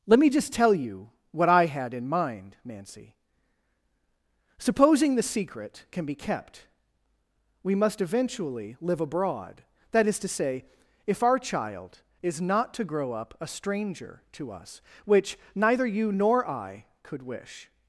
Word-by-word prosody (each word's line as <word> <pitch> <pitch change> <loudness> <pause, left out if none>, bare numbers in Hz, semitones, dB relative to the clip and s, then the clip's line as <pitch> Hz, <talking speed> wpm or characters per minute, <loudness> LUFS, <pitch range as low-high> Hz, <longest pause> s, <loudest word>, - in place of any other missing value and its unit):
'Let 225 +4 +9
me 300 0 +8
just 285 0 0
tell 235 -5 +6
you 115 - -6 0.2
what 170 +2 +2
I 175 -1 +8
had 130 -5 -6
in 125 0 -7
mind, 125 - -3
Nancy. 100 -5 -16 1.4
Supposing 280 +2 +5
the 225 - +2
secret 170 - -6
can 175 -3 -6
be 145 0 -6
kept, - - -7 1.0
we 195 +1 +1
must 215 0 +1
eventually 180 - -3
live 175 0 -2
abroad, 170 +4 -4 0.3
that 225 -2 +5
is 215 +1 +1
to 195 - -5
say, 130 -6 -3 0.4
if 205 +1 -2
our 250 +2 +5
child 105 - -7 0.2
is 175 -1 -4
not 205 +6 0
to 230 - -4
grow 150 - -4
up 110 0 -9
a 165 - -9
stranger 200 +1 -6
to - - -10
us, - - -16 0.2
which 200 -1 +3 0.2
neither 235 +5 +3
you 215 -1 -1
nor 220 +6 +3
I 95 +1 -9 0.2
could - - -11
wish. - - -13
185 Hz, 150 wpm, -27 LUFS, -, 1.4 s, Let